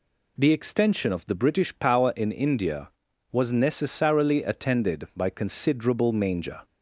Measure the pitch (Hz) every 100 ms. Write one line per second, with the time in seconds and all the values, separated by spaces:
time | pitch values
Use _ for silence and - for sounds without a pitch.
0 | _ _ _ - 143 156 - - 214 196
1 | 113 90 - 92 127 175 180 - 139 123
2 | 127 - 107 95 143 131 87 73 71 _
3 | _ _ _ 120 123 120 139 - 143 -
4 | 156 151 147 147 - - - 123 98 78
5 | - - 92 - 98 - - 127 117 120
6 | 120 110 98 90 80 - _ _